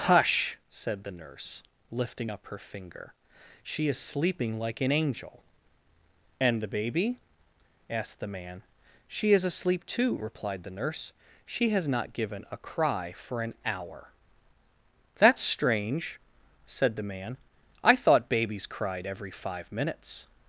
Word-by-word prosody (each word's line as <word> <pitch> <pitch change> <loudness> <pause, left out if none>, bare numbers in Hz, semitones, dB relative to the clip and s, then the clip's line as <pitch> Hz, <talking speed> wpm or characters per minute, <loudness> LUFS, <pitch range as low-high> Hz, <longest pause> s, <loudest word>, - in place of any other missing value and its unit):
"Hush!" - - +6
said 100 -1 -4
the 100 - -8
nurse, 85 -3 -6 0.3
lifting 120 -1 -4
up 105 - -10
her 100 - -9
finger, 95 -4 -14 0.5
"she 155 -1 -2
is 135 -2 +2
sleeping 140 -6 +1
like 115 0 -4
an 135 +1 +2
angel." 150 -4 -2 1.0
"And 120 -4 +3
the 110 - -4
baby?" 165 - -1 0.7
asked - - -4
the 100 - -6
man. 90 -1 -10 0.5
"She 210 -1 +3
is 195 -2 +7
asleep 180 0 +3
too," 245 0 +1
replied 105 -4 -7
the - - -10
nurse; 130 +12 -5 0.3
"she 235 -2 +1
has 190 -8 +1
not 120 -3 -1
given 105 -3 -5
a - - -8
cry 90 -1 -2
for 115 +6 -7
an 115 0 -5
hour." - - -6 1.0
"That's - - +8
strange!" 115 +9 +2 0.4
said 125 -5 +1
the 105 - -5
man. 100 +4 -7 0.5
"I 245 +2 +9
thought 125 - +5
babies 115 -4 +1
cried 95 -3 -5
every 95 0 -7
five - - -8
minutes." - - -1
115 Hz, 140 wpm, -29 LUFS, 100-150 Hz, 1.0 s, I